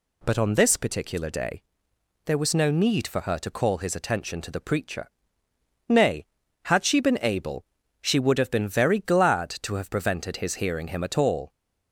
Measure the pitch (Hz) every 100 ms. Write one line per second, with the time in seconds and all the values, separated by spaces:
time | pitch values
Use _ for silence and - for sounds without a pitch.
0 | _ _ - 117 107 107 233 - - -
1 | - 87 80 71 62 - _ _ _ _
2 | _ _ - 151 151 160 151 151 220 190
3 | - 95 101 85 104 - 117 92 95 -
4 | - 107 - 85 80 76 - 151 - -
5 | - _ _ _ _ _ _ _ - 233
6 | 175 78 - _ _ _ - 185 - 285
7 | 269 247 117 95 80 67 _ _ _ _
8 | - 143 131 135 127 113 104 117 135 208
9 | - 180 180 95 85 - - 98 98 104
10 | 101 90 92 - 90 - 95 82 82 90
11 | 90 - 135 78 67 _ _ _ _